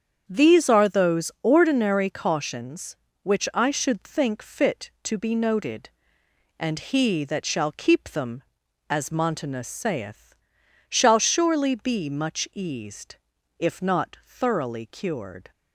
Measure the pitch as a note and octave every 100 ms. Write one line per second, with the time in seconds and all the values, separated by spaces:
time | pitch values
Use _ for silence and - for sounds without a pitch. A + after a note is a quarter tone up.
0 | _ _ _ F#3 D#4 F4 - G#3+ G#3 G3
1 | F3 E3 E3 _ G#3+ D4+ D#4+ C4+ G#3 G3
2 | F#3+ - G3 D#3 - B2 B2 D#3 - -
3 | _ _ F#3 G3 - - B3 C#4 - G#3+
4 | - - B3 G#3+ - - G3+ - - _
5 | - G#3+ A3+ A3+ A3+ A3 D3 A2 - _
6 | _ _ _ _ _ _ D#3+ D#3 - C4+
7 | B3 E3 C#3+ D3+ - F#3 D3+ - - E4+
8 | - D#3 B2 A#2+ _ _ _ _ _ D3+
9 | - D#3+ E3 D#3 D3 C3 A#2+ - A#3 D#3
10 | G#2 - _ _ _ _ _ _ _ -
11 | B3 A3 - - E4+ D#4 C#4 B3 B3 A3+
12 | D3 C#3+ D#3 - - - F#3 B2+ G#2 -
13 | - - _ _ _ _ E3 - F#3 F3+
14 | - - _ - B3+ G3+ B2+ A#2 A2+ -
15 | F#3+ C#3+ F#2+ F#2 - _ _